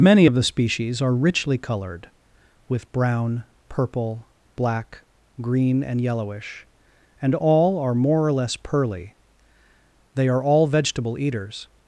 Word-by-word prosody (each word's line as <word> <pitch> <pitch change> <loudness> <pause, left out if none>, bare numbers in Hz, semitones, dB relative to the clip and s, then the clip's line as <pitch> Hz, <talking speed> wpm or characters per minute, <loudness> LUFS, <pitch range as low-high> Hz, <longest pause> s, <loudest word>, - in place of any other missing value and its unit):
Many 190 0 +10
of 155 -6 +8
the 125 -2 +2
species 120 +1 -1
are 130 -2 +2
richly 140 0 +2
colored 100 -9 -7 0.6
with 120 -3 -4
brown, 120 -2 -1 0.2
purple, 115 -3 -4 0.3
black, 115 -2 -3 0.4
green 130 +2 +1
and 120 -3 -3
yellowish, 110 -4 -5 0.6
and 135 -1 +1
all 160 +4 +4
are 125 -2 -1
more 150 +6 +3
or 150 - +2
less 125 -4 -1
pearly. 110 - -4 1.0
They 135 -1 +2
are 125 +1 +2
all 150 +3 +4
vegetable 135 -5 0
eaters. 115 -7 -5
125 Hz, 130 wpm, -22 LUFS, 115-140 Hz, 1.0 s, Many